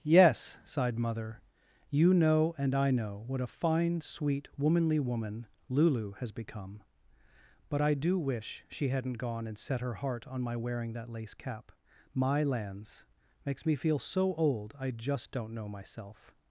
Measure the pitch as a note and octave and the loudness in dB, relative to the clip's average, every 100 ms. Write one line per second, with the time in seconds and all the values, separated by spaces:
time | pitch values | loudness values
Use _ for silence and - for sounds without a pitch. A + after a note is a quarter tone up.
0 | D3+ E3+ F3 A#2 - - - - B2 A2+ | 8 10 10 6 -6 -10 -6 -2 0 0
1 | A#2 A2+ A2 A2+ _ _ _ _ _ C#3+ | -2 -2 -6 -10 _ _ _ _ _ 2
2 | E3+ F#3+ D#3+ D#3 D#3+ E3 C#3 C3+ C#3 B2+ | 4 6 6 4 2 0 0 2 2 2
3 | G#2+ G2+ A#2 C3 B2+ - E3 D#3+ E3+ E3+ | 0 -6 -6 -4 -4 -2 0 2 2 0
4 | - - D3 C#3 - - D3 E3+ E3 D#3 | -6 -2 0 0 -4 0 2 4 4 2
5 | B2+ A#2 A2 G#2+ A#2 _ - C3 E3 B2 | 0 -2 -4 -6 -10 _ -2 4 4 4
6 | G#2 G2+ A#2 A2+ A2 A2 F#2+ G2+ - _ | -2 -6 -8 -6 -10 -10 -10 -14 -18 _
7 | _ - - - - _ _ C#3+ D3 D3 | _ -20 -20 -20 -20 _ _ 0 2 2
8 | D#3+ F#3+ C#3 A#2+ - - - - C3+ C3 | 0 0 0 -4 -6 -14 -14 -4 -2 0
9 | B2 A#2+ B2 A#2 A2+ G#2+ - B2+ B2+ A2 | -2 -4 -4 -4 -6 -6 -4 -2 -2 -4
10 | C3+ A#2+ B2+ B2+ B2 A#2+ A#2+ A#2+ A#2 A2+ | -4 -4 -6 -4 -2 -2 -2 -4 -4 -6
11 | A#2 A2+ A2 - C3+ A2 - _ _ - | -8 -8 -10 -8 -8 -8 -12 _ _ -20
12 | _ C3 C3 D3 D3 B2 G#2 G2 G#2+ - | _ 0 2 2 2 0 -4 -8 -12 -16
13 | - _ _ _ - C3+ D#3+ D3 D#3+ D3+ | -20 _ _ _ -6 -2 0 0 2 0
14 | - F#3 F#3+ E3 D#3 A#2 G#2+ C#3 C3+ A2+ | 0 0 0 2 2 0 -6 -6 -6 -4
15 | A#2 C#3 - B2+ A2 A2+ G#2 G2+ G2 - | -2 -4 -4 -6 -4 -6 -6 -8 -10 -12
16 | G2+ - - _ _ | -12 -16 -20 _ _